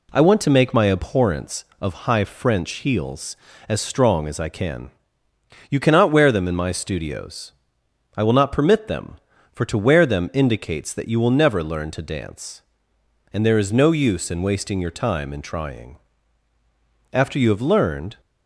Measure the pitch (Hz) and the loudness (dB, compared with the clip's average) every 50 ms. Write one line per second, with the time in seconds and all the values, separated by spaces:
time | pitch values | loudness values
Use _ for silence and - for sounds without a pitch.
0 | _ _ - 131 151 180 214 214 - 156 139 131 127 123 - 120 107 101 95 90 | _ _ 2 4 6 6 6 4 4 4 4 4 4 4 2 2 4 4 2 0
1 | - - - 135 123 101 80 67 52 - - - - _ _ _ - 98 - - | -2 -2 0 2 2 2 0 -2 -6 -10 -14 -14 -14 _ _ _ -8 -8 -8 -6
2 | - - 120 107 98 - - - - 127 110 92 80 - - - - 143 127 92 | -4 0 0 0 0 -2 -6 -4 -2 0 0 0 -2 -6 -10 -6 -4 -2 -2 -2
3 | 71 65 67 71 - - - _ _ - - - - - 110 - - - - - | -4 -6 -10 -12 -14 -14 -16 _ _ -20 -20 -20 -6 -6 -4 -4 -4 -6 0 2
4 | 127 113 95 80 76 76 73 - 82 78 - - 101 82 67 60 62 64 _ _ | 2 4 4 2 -2 -6 -6 -6 -8 -8 -6 -6 -6 -6 -6 -8 -12 -16 _ _
5 | _ _ _ _ _ _ _ _ _ _ _ - - _ 143 135 - 165 151 170 | _ _ _ _ _ _ _ _ _ _ _ -20 -8 _ -4 0 2 4 6 6
6 | 208 165 151 151 151 143 113 98 90 90 90 87 87 92 90 - - - 98 87 | 6 6 6 6 6 6 4 2 0 0 -2 -2 -2 -2 -4 -6 -6 -6 -4 -4
7 | 80 76 64 50 50 50 - - - - _ _ _ _ _ _ _ _ _ _ | -4 -6 -8 -10 -12 -14 -16 -16 -18 -18 _ _ _ _ _ _ _ _ _ _
8 | _ _ _ - 107 110 120 135 139 139 - - 143 165 220 214 - - 85 64 | _ _ _ -2 0 2 4 4 2 2 0 0 2 2 2 2 0 -8 -8 -8
9 | 50 50 - - _ _ _ _ _ _ _ - 120 - - 107 98 123 151 175 | -8 -14 -20 -20 _ _ _ _ _ _ _ -8 -6 -4 -4 0 2 4 4 4
10 | 170 127 107 90 87 85 - 135 139 123 110 - - - 82 76 - - - - | 4 4 2 -2 -2 -2 0 0 2 2 0 -2 -4 -8 -8 -8 -8 -10 -10 -10
11 | - - 113 117 117 120 127 139 156 135 104 90 80 78 82 78 76 80 - - | -6 -4 -2 0 0 2 2 2 2 2 0 -2 -4 -4 -6 -6 -6 -8 -10 -12
12 | 82 80 80 71 55 50 - - - - - - _ _ _ _ _ _ _ _ | -10 -10 -10 -10 -10 -12 -16 -16 -18 -18 -18 -20 _ _ _ _ _ _ _ _
13 | _ _ _ _ _ _ - 101 107 113 110 107 101 98 107 123 143 160 165 151 | _ _ _ _ _ _ -4 0 2 4 4 2 2 2 2 4 4 4 4 2
14 | 139 120 95 82 - - 90 85 92 98 101 95 - - 104 95 87 85 - - | 0 0 0 -2 -4 -6 -6 -4 -2 -2 -2 -4 -4 -6 -4 -4 -4 -6 -6 -4
15 | - 120 92 78 71 69 71 73 73 - - 82 78 71 64 58 60 62 65 _ | -4 -2 -2 -4 -6 -8 -10 -12 -10 -10 -8 -8 -8 -8 -10 -14 -18 -20 -20 _
16 | _ _ _ _ _ _ _ _ _ _ _ _ _ _ _ _ _ _ _ _ | _ _ _ _ _ _ _ _ _ _ _ _ _ _ _ _ _ _ _ _
17 | _ _ - 127 135 - - 147 123 110 104 95 120 151 208 214 139 87 73 71 | _ _ -2 -2 -2 0 0 0 2 2 2 0 0 0 2 2 2 0 -2 -6
18 | 78 101 - _ _ _ _ _ _ | -10 -12 -14 _ _ _ _ _ _